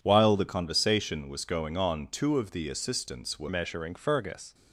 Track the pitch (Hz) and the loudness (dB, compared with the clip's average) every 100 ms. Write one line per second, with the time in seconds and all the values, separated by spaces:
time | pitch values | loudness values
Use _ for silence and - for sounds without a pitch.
0 | 101 104 110 101 85 95 82 - 107 107 | 8 8 8 4 2 -2 -2 0 2 2
1 | - 78 69 71 - 85 78 87 95 78 | 0 -6 -8 -10 -4 -4 -2 0 0 0
2 | 71 - 147 147 104 90 76 - - 123 | -6 -4 0 0 -2 -6 -6 -6 -4 -6
3 | - 62 - - 76 90 85 87 82 85 | -6 -10 -10 -8 -4 -4 -4 -6 -8 -6
4 | - 143 98 - - _ _ | -2 -2 -2 -12 -16 _ _